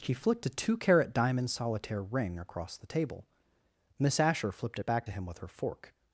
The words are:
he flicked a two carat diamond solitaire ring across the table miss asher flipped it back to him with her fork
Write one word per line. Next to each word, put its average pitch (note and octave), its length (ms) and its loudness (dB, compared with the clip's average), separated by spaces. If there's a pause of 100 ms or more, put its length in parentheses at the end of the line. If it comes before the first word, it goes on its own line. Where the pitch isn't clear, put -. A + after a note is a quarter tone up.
he C3 80 0
flicked A3+ 340 0
a - 20 0
two - 280 -2
carat D3+ 360 6
diamond B2 360 2
solitaire A2 520 -4
ring G2 380 -2
across E2+ 380 -8
the - 100 -18
table - 400 -4 (720)
miss C3+ 200 4
asher D#3 320 2
flipped - 280 -6
it G2+ 80 -6
back A#2 220 0
to G#2+ 60 -8
him F#2+ 160 -6
with F2 140 -8
her F2+ 100 -10
fork - 460 -8 (200)